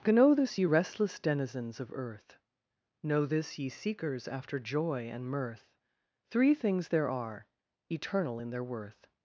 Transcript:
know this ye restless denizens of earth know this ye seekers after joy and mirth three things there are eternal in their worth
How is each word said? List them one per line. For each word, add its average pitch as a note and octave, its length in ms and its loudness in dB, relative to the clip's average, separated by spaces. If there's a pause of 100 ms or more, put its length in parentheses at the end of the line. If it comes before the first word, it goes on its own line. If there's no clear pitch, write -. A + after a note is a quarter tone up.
know A#3+ 300 8
this C4+ 260 2
ye F#3 80 4
restless F3+ 560 2
denizens C3 600 -2
of A#2 100 -8
earth A#2 460 -10 (640)
know D3 240 2
this D#3 320 -2
ye C3+ 140 -4
seekers D#3+ 560 -4
after C3+ 320 -6
joy B2+ 480 -2
and A#2+ 180 -8
mirth B2+ 500 -6 (540)
three C4 240 4
things F#3+ 360 0
there D#3 200 2
are A#2 380 -6 (420)
eternal D#3 500 -2
in A#2+ 120 -8
their B2 140 -4
worth A2 440 -10 (160)